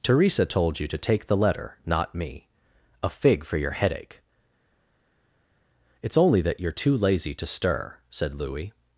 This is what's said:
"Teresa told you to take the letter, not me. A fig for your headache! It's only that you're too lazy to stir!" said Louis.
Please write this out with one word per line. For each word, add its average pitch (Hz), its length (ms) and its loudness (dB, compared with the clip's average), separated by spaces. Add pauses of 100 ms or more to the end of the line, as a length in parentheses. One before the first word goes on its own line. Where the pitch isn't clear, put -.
"Teresa 135 440 4
told 85 320 0
you 76 80 -4
to 92 100 -6
take - 300 -2
the 101 100 2
letter, - 480 -2
not 82 300 -2
me. 82 320 -8 (560)
A 98 60 -2
fig 101 340 2
for - 140 -4
your 71 140 -2
headache! - 520 -4 (1800)
It's - 160 -2
only 156 240 6
that 82 200 -2
you're 85 100 -2
too 139 280 0
lazy 95 380 0
to - 120 -6
stir!" - 500 -4 (120)
said 69 280 -6
Louis. 73 360 -8 (240)